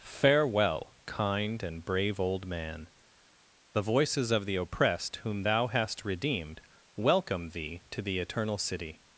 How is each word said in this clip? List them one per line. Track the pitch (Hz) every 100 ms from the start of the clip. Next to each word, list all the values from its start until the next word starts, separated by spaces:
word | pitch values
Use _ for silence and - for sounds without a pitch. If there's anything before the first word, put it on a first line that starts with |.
Farewell, | - - 139 147 147 104 101 78 - -
kind | - - 101 101 104 113
and | 90 82
brave | 82 95 101 98
old | 92 92
man! | 92 85 80 78 78 _ _ _ _ _ _ _ _
The | 110
voices | 101 120 151 147 117
of | 113
the | 98
oppressed | 95 90 - 127 87 - -
whom | 113 104
thou | 98 110 120
hast | 120 110 -
redeemed, | 104 90 147 110 78 80 - - _
welcome | - 120 185 - 90 85
thee | 82 76 85 -
to | -
the | 98 92
Eternal | 87 - 107 104
City." | - 87 80 - _